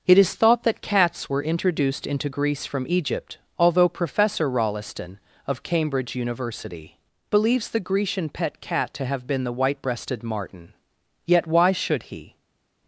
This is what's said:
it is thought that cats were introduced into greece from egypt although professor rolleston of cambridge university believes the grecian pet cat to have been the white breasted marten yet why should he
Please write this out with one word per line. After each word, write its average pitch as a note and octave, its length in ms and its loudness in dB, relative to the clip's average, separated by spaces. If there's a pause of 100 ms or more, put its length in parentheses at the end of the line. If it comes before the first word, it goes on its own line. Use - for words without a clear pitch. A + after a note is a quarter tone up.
it F3+ 100 8
is F#3+ 160 4
thought A#3 300 4
that A3 180 0
cats - 480 0
were C#3 140 0
introduced D3+ 640 0
into C#3+ 220 -2
greece C#3+ 400 -2
from C3 200 -4
egypt D#3+ 520 -2 (200)
although E3+ 300 6
professor F3 600 0
rolleston G#2+ 680 -2 (280)
of C#3 160 -4
cambridge C#3+ 520 -2
university A#2 840 -6 (320)
believes A3 400 2
the A3 80 -2
grecian F#3+ 500 -2
pet - 320 -4
cat D3 340 -2
to C3 120 -4
have B2+ 200 -4
been C3 180 -2
the B2 80 -4
white C3 280 0
breasted A#2+ 420 -4
marten G2 520 -8 (500)
yet E3+ 220 2
why E3+ 260 4
should C#3+ 300 -2
he D#2+ 340 -14 (520)